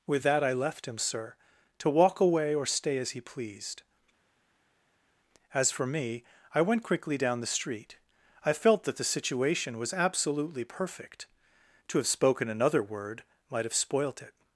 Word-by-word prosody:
With 140 -2 0
that 145 +1 +4
I 130 -2 +2
left 140 +5 -3
him, 120 -4 -9
Sir, 110 +2 -2 0.4
to 155 - +1
walk 180 +5 +6
away 165 -6 +4
or 145 -2 -1
stay 140 +3 +1
as 125 -3 -3
he 125 - -10
pleased. 115 -5 -10 1.7
As 135 -2 +4
for 140 - -3
me, 120 -5 -4 0.3
I 150 - +4
went 225 +7 +2
quickly 165 -6 -1
down 125 -3 0
the 115 - -6
street. - - -3 0.5
I 150 - +4
felt 215 +7 +5
that - - -4
the - - -5
situation 140 -2 0
was 120 +7 -4
absolutely 155 -7 0
perfect; 185 +8 -9 0.6
to - - -1
have - - +1
spoken 130 -2 +3
another 125 +8 +2
word 105 +2 -10 0.3
might 115 -5 -2
have 115 - -5
spoilt 140 -2 0
it. - - -18
140 Hz, 165 wpm, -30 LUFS, 120-155 Hz, 1.7 s, walk